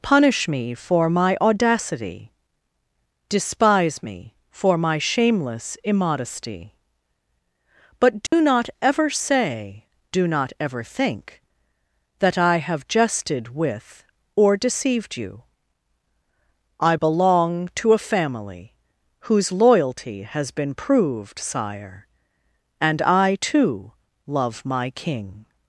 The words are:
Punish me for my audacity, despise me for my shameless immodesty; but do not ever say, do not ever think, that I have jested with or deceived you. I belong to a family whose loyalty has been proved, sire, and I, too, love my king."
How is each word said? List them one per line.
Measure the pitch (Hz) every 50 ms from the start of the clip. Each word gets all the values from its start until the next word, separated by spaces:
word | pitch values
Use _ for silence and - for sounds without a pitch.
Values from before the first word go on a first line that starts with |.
Punish | - - 277 285 285 277 - - -
me | - 151 131 117 120 120
for | - - - 180 170 165 165
my | 170 180 180 185 190 -
audacity, | - 220 220 196 247 233 233 226 - - 170 120 113 90 85 98 104 - _ _ _ _ _ _ _ _ _ _ _ _ _ _ _ _ _ _ _ _
despise | 208 202 - - - _ 226 214 202 190 175 160 - -
me | - 110 98 87 - 110 _ _ _ _
for | _ - - 190 180
my | 165 165 160 156
shameless | 151 - - - 247 233 233 226 196 147 123 113 113 - - - - -
immodesty; | 208 208 196 185 165 151 135 123 - - - - 120 104 85 - 107 _ _ _ _ _ _ _ _ _ _ _ _ _ _ _ _ _ _ _ _ _ _ _ _ _ _
but | - 254 220 208 -
do | - 330 339
not | 311 294 262 240 233 - - _
ever | - 277 285 - 311 294
say, | - - - - 277 269 233 160 120 110 104 98 101 107 _ _ _ _ _ _
do | - 185 180
not | 170 160 147 131 131 - _
ever | 156 143 127 120 117
think, | - - - 269 220 123 98 _ - - _ _ _ _ _ _ _ _ _ _ _ _ _ _ _ _
that | _ 196 185 -
I | 185 175 175 170
have | 170 139 175 170 147 -
jested | - - 220 226 220 - - - - 156 127 113 117
with | 123 151 165 139 104 107 _ - - - _ _ _ _ _ _ _
or | - 208 202 202
deceived | 196 - 254 - - - 277 247 233 202 - -
you. | 123 110 92 98 110 _ _ _ _ _ _ _ _ _ _ _ _ _ _ _ _ _ _ _ _ _ _ _ _ _ _ _ -
I | 156 165 165
belong | 156 - 156 160 165 185 185 180 175 170 170 175 175 180 180 _
to | - - 226
a | 220
family | 214 - - 233 190 160 143 127 113 104 101 90 87 90 - _ _ _ _ _ _ _ _ _ _ -
whose | - 220 208 190 -
loyalty | 185 185 226 247 247 185 143 131 123 - - 127 104 98
has | 98 - - 151 143 123
been | _ - 143 139 135
proved, | - - - 277 262 190 147 123 110 101 98 - -
sire, | - - - 135 110 104 104 101 104 98 92 98 - _ _ _ _ _ _ _ _ _ _ _ _ _ _ _
and | 160 156 156 151
I, | - - 180 190 190 190 196
too, | - - - - 302 269 170 117 95 98 107 _ _ _ _ _ _ _
love | 147 143 139 127 120 113 - -
my | 135 131 127 123 131
king." | - - - 175 147 117 101 95 98 107 110 _ _ _ _